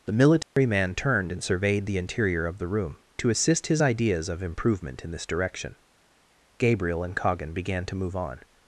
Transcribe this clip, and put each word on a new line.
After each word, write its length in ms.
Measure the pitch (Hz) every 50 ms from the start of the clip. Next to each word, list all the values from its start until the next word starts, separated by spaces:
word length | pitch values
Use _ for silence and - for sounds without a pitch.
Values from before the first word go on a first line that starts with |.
| _
The 160 | - 107 113 135
military 420 | 147 165 160 - _ _ 139 135
man 300 | 120 104 98 95 90 101
turned 360 | - - 143 127 104 92 82
and 120 | 90 92 -
surveyed 420 | - 98 90 101 101 101 101 101
the 140 | 104 98 92
interior 480 | 87 90 - - 110 95 87 82 82
of 100 | 85 87
the 100 | 104 101
room, 300 | 85 101 107 95 76 69 - _ _ _
to 120 | - - 123
assist 380 | 110 - - - 165 - -
his 160 | - 165 151
ideas 480 | 151 135 117 117 117 110 92 80 80 95
of 120 | 85 85
improvement 640 | 95 87 82 - - 120 107 90 87 69 64 - -
in 80 | 85
this 140 | 82 80 -
direction. 500 | - 78 82 92 90 - - - 62 60 _ _ _ _ _ _ _ _ _ _ _ _ _ _ _ _
Gabriel 460 | _ 123 117 117 98 92 85 85 82 90
and 140 | 87 95
Coggan 360 | - - 98 90 87 80 78 85
began 320 | 90 90 - 95 90 90
to 100 | - 101
move 180 | 92 92 90 95
on. 240 | 92 90 71 62 - - _ _ _ _